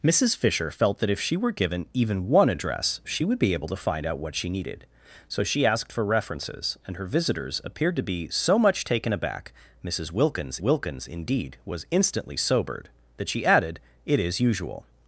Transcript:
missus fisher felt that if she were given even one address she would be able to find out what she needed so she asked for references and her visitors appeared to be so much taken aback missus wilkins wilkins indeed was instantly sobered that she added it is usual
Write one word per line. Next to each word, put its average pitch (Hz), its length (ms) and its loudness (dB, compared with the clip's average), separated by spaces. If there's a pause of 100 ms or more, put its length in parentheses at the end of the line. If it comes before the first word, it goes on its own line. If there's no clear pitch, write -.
missus 170 300 4
fisher 85 380 0
felt 101 260 2
that 101 140 0
if 101 100 0
she - 160 0
were 233 140 0
given 87 420 -2
even 107 340 0
one 151 220 6
address 76 560 -2
she - 180 -4
would 226 140 0
be 101 160 2
able 80 140 -2
to 87 80 -4
find 78 280 -2
out 80 140 -2
what 76 160 -6
she - 160 -4
needed 87 360 -6 (420)
so - 160 -2
she 139 220 2
asked 113 260 2
for 117 120 -2
references 101 840 -2
and 87 100 -8
her 95 80 -6
visitors 95 580 -2
appeared 170 340 -2
to 123 60 -2
be 90 260 -4
so - 280 2
much 220 260 4
taken 113 300 0
aback 78 400 -4 (300)
missus 82 280 -4
wilkins 85 480 0
wilkins 101 460 0
indeed 82 600 -4
was 85 260 -6
instantly 160 460 0
sobered 73 520 0 (280)
that 101 120 -4
she - 160 -4
added 113 340 4 (280)
it 143 120 4
is 90 220 0
usual 85 460 0 (200)